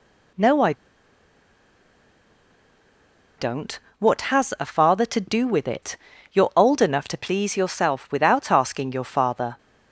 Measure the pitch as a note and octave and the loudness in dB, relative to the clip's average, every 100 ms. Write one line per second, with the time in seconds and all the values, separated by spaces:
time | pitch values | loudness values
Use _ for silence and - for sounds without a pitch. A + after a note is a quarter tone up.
0 | _ _ _ - A3 D4 G3+ D3 _ _ | _ _ _ 0 2 4 0 -2 _ _
1 | _ _ _ _ _ _ _ _ _ _ | _ _ _ _ _ _ _ _ _ _
2 | _ _ _ _ _ _ _ _ _ _ | _ _ _ _ _ _ _ _ _ _
3 | _ _ _ _ A#2+ B2+ - - _ _ | _ _ _ _ -6 -6 -10 -16 _ _
4 | G#3+ - - C4+ - - - - D#3+ F#3 | 0 0 0 0 -2 -6 -6 2 2 2
5 | A#3 A3+ F#3 A3 B3+ F3+ - - - - | -2 -4 -2 -2 0 -2 -4 -8 -10 -16
6 | - - - F#3+ F#3+ - A3+ C#4+ F#3+ C#3 | -20 -20 -4 0 2 4 4 4 2 0
7 | - - - F#3+ G3+ - F#3 - E3+ C3+ | -4 -10 -4 -4 -2 -2 -4 -2 -2 -2
8 | - C#3 D#3 B3+ - D#3+ B2+ - C3 C3 | -4 0 2 2 2 2 2 -6 -6 -6
9 | B2+ C#3+ B2+ B2 B2 A#2+ _ _ _ | -4 -2 0 -2 -6 -8 _ _ _